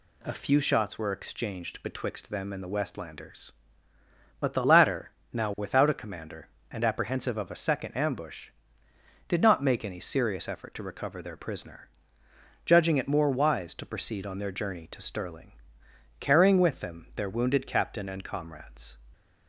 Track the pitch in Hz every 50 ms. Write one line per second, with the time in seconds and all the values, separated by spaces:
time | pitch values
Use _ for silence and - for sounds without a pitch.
0 | _ _ _ _ - 147 117 - - - 139 147 143 - 143 117 107 101 - -
1 | 110 104 98 - - - - - 117 104 95 90 85 - - - - - - -
2 | - 104 - - - - 107 98 98 101 101 98 95 90 101 104 98 - - 107
3 | 90 80 78 78 80 - - - - - _ _ _ _ _ _ _ _ _ _
4 | _ _ - - - _ _ _ - 127 - 131 120 135 160 170 156 110 92 82
5 | - - _ _ _ _ - 117 110 107 101 - 104 - - 131 143 147 139 -
6 | - 107 92 82 80 - 82 80 - _ _ _ _ _ - 120 - 113 104 -
7 | 104 107 131 127 - 131 110 107 98 - 92 - - - 147 - - 101 - 123
8 | 147 156 127 95 82 78 - - - - _ _ _ _ _ _ _ _ _ _
9 | _ - _ _ - _ 180 165 185 226 185 - 139 139 127 - - 101 90 90
10 | - - - 139 123 110 98 87 - - 92 - - - _ - 101 95 - -
11 | - 98 - 92 82 87 80 - - - 104 92 - - - - - _ _ _
12 | _ _ _ _ _ _ _ - - - - _ _ - 170 170 160 170 156 139
13 | 120 135 147 147 151 147 131 127 143 156 135 104 90 85 - - - - 113 101
14 | - - 110 101 92 101 95 98 101 101 92 - 107 101 92 85 82 - - -
15 | - - - 110 95 90 82 82 - 101 - - - - - - - - - -
16 | - - _ - - - 139 160 185 196 196 185 180 160 - - - 90 85 85
17 | 82 - - - 104 98 101 117 123 127 135 135 127 - - 113 98 - - 107
18 | 98 98 95 95 - - - 92 82 82 80 76 - - - - - - - -
19 | - - - _ _ _ _ _ _